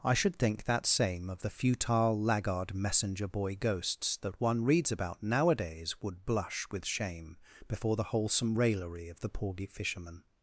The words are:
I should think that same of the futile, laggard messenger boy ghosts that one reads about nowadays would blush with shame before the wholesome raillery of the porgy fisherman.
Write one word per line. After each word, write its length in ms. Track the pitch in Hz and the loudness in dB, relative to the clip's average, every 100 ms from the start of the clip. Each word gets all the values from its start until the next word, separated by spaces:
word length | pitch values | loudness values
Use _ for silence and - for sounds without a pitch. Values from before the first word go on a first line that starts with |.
I 120 | 123 | 2
should 200 | 123 202 | 4 2
think 280 | - 113 107 | 2 0 2
that 240 | - 120 - | 0 2 6
same 420 | - 104 90 90 | 6 4 0 -6
of 140 | 92 | -4
the 80 | - | -6
futile, 680 | - 127 123 - 113 113 110 | 0 0 2 2 4 4 4
laggard 560 | 107 107 98 92 92 | 2 0 0 -2 -4
messenger 540 | 95 98 - 101 95 101 | -4 2 2 2 -2 -4
boy 300 | 104 98 98 | -2 -4 0
ghosts 580 | 117 95 - - - - | 0 0 -2 -2 -2 -2
that 220 | 101 - | -6 0
one 240 | 117 117 | 0 2
reads 300 | 117 170 151 | 2 2 2
about 280 | 113 90 - | -2 -4 -4
nowadays 800 | 107 123 170 127 85 80 82 - | -2 2 4 2 -2 -6 -8 -6
would 240 | 104 90 | -8 -6
blush 420 | - 110 90 - - | -2 -2 -2 -8 -6
with 140 | 98 | -6
shame 520 | - - 104 85 80 - - - - | -6 -4 -6 -8 -14 -18 -20 -20 -8
before 300 | 107 113 110 | -4 0 0
the 140 | 107 | 0
wholesome 480 | 113 107 - 113 113 | 0 4 4 4 2
raillery 520 | 120 101 85 85 85 | 2 2 -4 -10 -12
of 120 | 85 | -8
the 100 | 107 | -6
porgy 380 | - 101 92 98 | -4 -4 -4 -8
fisherman. 560 | - 101 - 85 87 _ _ | -6 -6 -6 -12 -16 _ _